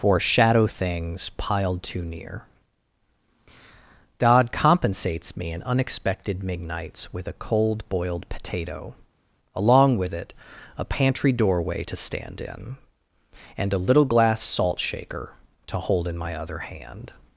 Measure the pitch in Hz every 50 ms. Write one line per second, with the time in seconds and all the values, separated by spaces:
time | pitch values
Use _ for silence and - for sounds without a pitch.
0 | - 104 95 85 - - - - 113 113 117 117 110 104 - - 95 90 87 85
1 | 82 82 82 80 - - - - - - 104 101 98 92 92 90 - - - 92
2 | 85 82 85 82 82 - 95 - - _ _ _ _ _ _ _ _ _ _ _
3 | _ _ _ _ _ _ _ _ _ - - - - - - - - - - _
4 | _ _ _ _ 123 117 120 127 127 120 - - - 151 175 175 - 107 95 -
5 | - 92 82 82 - - - - 90 85 80 87 - 127 123 127 127 - - -
6 | - 98 95 - _ 107 95 92 98 92 90 87 87 85 85 82 82 82 - -
7 | - - - 92 90 82 - _ - - 117 107 110 110 110 110 - - 98 90
8 | 87 90 87 87 - - - - - - - 90 82 82 82 80 - - 127 -
9 | - _ _ _ _ _ _ _ _ _ _ 95 101 113 123 135 139 139 127 101
10 | 90 85 87 85 - - - - - - - - - - - - - - - -
11 | 135 135 131 - - 139 127 117 110 98 92 87 82 87 85 82 - - - -
12 | - - - - 50 50 - - - - 50 50 - 113 131 - - _ _ _
13 | _ _ _ _ _ _ - - - - - - 101 98 98 92 92 98 127 147
14 | 147 127 120 117 113 113 110 - - - - - 95 90 - - - - - -
15 | - _ - 78 - - - - - _ _ _ _ - - 92 - - 98 87
16 | 85 85 85 85 85 85 82 78 80 82 82 80 - - - 73 64 58 - 110
17 | 120 127 - - - _ _